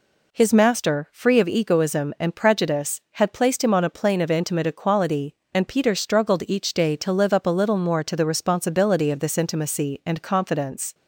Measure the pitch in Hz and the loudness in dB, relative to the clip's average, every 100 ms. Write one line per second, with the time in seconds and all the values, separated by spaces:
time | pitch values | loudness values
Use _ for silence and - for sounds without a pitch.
0 | _ _ _ - 226 214 220 240 165 147 | _ _ _ 2 4 6 4 2 -2 -4
1 | 156 - 240 247 170 226 214 165 156 160 | -6 -2 2 4 2 -2 2 2 2 -2
2 | 143 - 170 - 220 214 170 147 143 - | -4 -4 -6 0 0 2 0 -2 -4 -10
3 | _ - 208 - 247 262 240 190 175 - | _ -2 -2 2 0 2 2 2 0 -2
4 | 208 190 165 160 170 170 160 - 202 208 | -2 0 0 0 0 -2 -2 -2 0 0
5 | 170 147 143 _ _ 190 185 262 269 185 | 0 -2 -6 _ _ -4 -2 0 0 -2
6 | - 208 220 180 - 196 - - 160 151 | 0 0 2 -2 0 -4 -2 0 0 0
7 | - 190 202 196 180 175 208 202 175 165 | -2 0 2 2 0 0 0 0 0 -2
8 | 151 165 156 160 - 180 170 165 208 175 | -2 -2 0 0 -2 -2 0 0 2 2
9 | 147 143 151 - 160 160 151 - 143 139 | 0 -2 -2 -2 -2 -2 -4 -4 -4 -4
10 | - 160 - 190 185 143 139 131 - _ | -6 -6 -2 -2 0 -4 -4 -8 -12 _